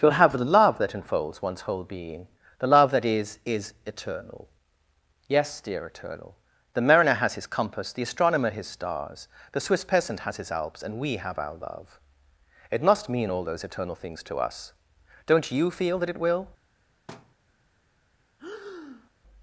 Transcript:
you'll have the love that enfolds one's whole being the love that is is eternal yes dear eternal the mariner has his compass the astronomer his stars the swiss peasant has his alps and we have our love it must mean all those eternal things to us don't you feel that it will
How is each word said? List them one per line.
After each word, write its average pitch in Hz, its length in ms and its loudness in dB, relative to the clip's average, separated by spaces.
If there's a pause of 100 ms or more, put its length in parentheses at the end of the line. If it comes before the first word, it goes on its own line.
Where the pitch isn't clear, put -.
you'll 151 100 8
have 151 200 6
the 123 140 -2
love 185 340 6
that 101 160 0
enfolds 85 480 -4
one's 92 180 -4
whole 95 220 -4
being 85 420 -12 (320)
the - 100 -2
love 143 240 8
that 120 140 2
is 110 400 0
is 107 280 -4 (120)
eternal 98 600 -10 (800)
yes 143 340 0
dear 87 240 -6
eternal 82 500 -14 (380)
the - 80 0
mariner 147 340 6
has 110 200 0
his - 120 -10
compass - 460 -4
the 127 80 -8
astronomer 151 480 2
his 101 180 -6
stars 80 600 -8 (240)
the - 80 -4
swiss 180 240 0
peasant 165 380 0
has - 160 -6
his 95 140 -10
alps 80 300 -6
and 104 140 -8
we 127 220 -4
have 90 200 -8
our 76 180 -6
love - 440 -14 (720)
it 117 120 -2
must 196 260 4
mean 120 220 0
all 92 140 -2
those 82 200 -6
eternal 90 320 -6
things 82 280 -12
to - 140 -6
us - 340 -4 (540)
don't 156 260 2
you 156 180 0
feel 180 280 -2
that 175 120 -2
it 175 80 -8
will 175 300 0 (3000)